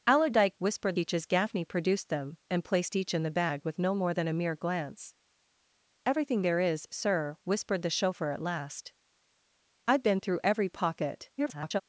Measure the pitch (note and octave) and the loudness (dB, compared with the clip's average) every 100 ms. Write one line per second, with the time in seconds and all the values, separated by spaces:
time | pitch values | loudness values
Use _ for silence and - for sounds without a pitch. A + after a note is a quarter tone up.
0 | - C#4+ D#4+ A3+ G3+ _ F#3 - G3 F3 | 4 4 4 4 4 _ -2 0 -2 0
1 | E3+ E3+ - F3+ G#3+ F#3 E3 F3+ E3+ G3 | 0 -2 0 0 0 -2 -2 0 0 0
2 | - D3+ C#3 D#3+ _ F3+ - F3+ F3 F#3+ | -2 -4 -4 -12 _ -4 0 0 0 -2
3 | F#3 E3+ D#3+ D#3+ E3+ D3 D#3+ D#3 F3+ G3+ | -2 -2 0 0 -2 -2 -4 -2 0 0
4 | F3+ F3 E3 E3 F3 D#3 F3 F3+ C#3+ G#3+ | 0 0 0 0 -2 -2 -4 -4 -6 -10
5 | - _ _ _ _ _ _ _ _ _ | -18 _ _ _ _ _ _ _ _ _
6 | - C#4+ D4 A3+ F3+ E3+ F3+ D#3 - - | -2 0 0 2 2 2 2 0 -6 -4
7 | G#3 F3+ D3 D3+ - G#3 - F#3 E3+ - | 0 0 -2 -6 -2 -2 0 -2 0 0
8 | F#3 F#3 D3+ C#3+ E3+ E3 C#3+ - - _ | 0 0 -4 -2 -4 -4 -8 -12 -16 _
9 | _ _ _ _ _ _ _ _ - C4+ | _ _ _ _ _ _ _ _ 0 2
10 | A3+ G3 - F3+ - G#3+ G3 - E3+ - | 4 2 0 0 2 2 -2 0 -2 0
11 | D3 - - - C#4 D3 D3+ G3 | -4 -6 -12 -6 -6 -4 -4 -2